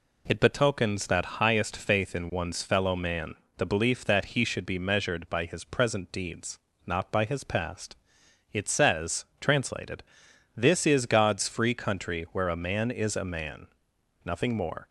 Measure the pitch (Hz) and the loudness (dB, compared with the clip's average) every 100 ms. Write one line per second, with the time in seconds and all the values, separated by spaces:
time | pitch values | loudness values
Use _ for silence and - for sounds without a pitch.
0 | _ _ - 120 120 - 143 - 110 101 | _ _ -2 4 4 6 2 4 0 0
1 | - 90 - - 110 110 101 - - 101 | 0 0 0 0 2 4 0 -4 0 2
2 | 95 90 85 90 87 85 - 98 95 90 | 2 -4 -4 -4 -4 -6 0 2 2 0
3 | 87 85 80 - _ - 90 104 120 123 | -2 -4 -6 -12 _ -6 -2 2 2 0
4 | - 101 - 123 113 - 90 92 92 101 | 2 0 2 -2 -2 -2 -4 -4 0 0
5 | 95 85 85 85 85 85 - - 120 107 | 0 -6 -4 -4 -4 -10 -8 0 0 0
6 | 87 98 90 - - - _ _ - 90 | -8 -8 -8 -10 -14 -16 _ _ -4 -4
7 | - 107 110 139 - 107 82 - - - | 0 -2 0 -4 -2 -2 -2 -10 -16 -18
8 | _ _ _ _ _ 110 - - 143 82 | _ _ _ _ _ -6 -4 2 2 2
9 | 82 - - _ - 143 120 - - - | -4 -6 -8 _ 2 2 0 -8 -10 -12
10 | - _ - _ _ - 127 180 165 143 | -14 _ -20 _ _ 2 4 6 4 2
11 | 120 110 107 101 - - 117 120 - 95 | 6 6 6 2 -4 0 0 0 -4 -4
12 | - 85 82 95 90 85 87 101 117 101 | -4 -6 -4 -2 -2 -2 -2 -2 -2 -2
13 | 107 95 92 85 78 58 50 _ _ _ | -2 -2 -4 -4 -6 -10 -18 _ _ _
14 | _ _ 85 87 127 110 85 - - | _ _ -6 -2 -2 0 -4 -6 -14